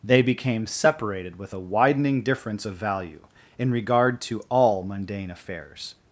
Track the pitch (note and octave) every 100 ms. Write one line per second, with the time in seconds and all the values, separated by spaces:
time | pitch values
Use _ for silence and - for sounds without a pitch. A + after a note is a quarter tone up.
0 | A2 B2+ B2+ A#2+ C3 A2+ A2 - D#3 D3+
1 | G#2+ F#2+ F2+ F2 G2 G2 F2+ G#2 B2+ C#3
2 | C#3+ C3+ A#2 C3 A2+ G#2 G#2+ F2+ G#2+ F#2+
3 | F2+ D2+ - _ - - B2 A#2+ G#2+ A#2+
4 | B2 B2 - A2 - B2+ A#2+ F#2+ F#2+ G2
5 | F#2+ G2+ F#2+ F2 - E2+ C#2+ C2+ - -
6 | _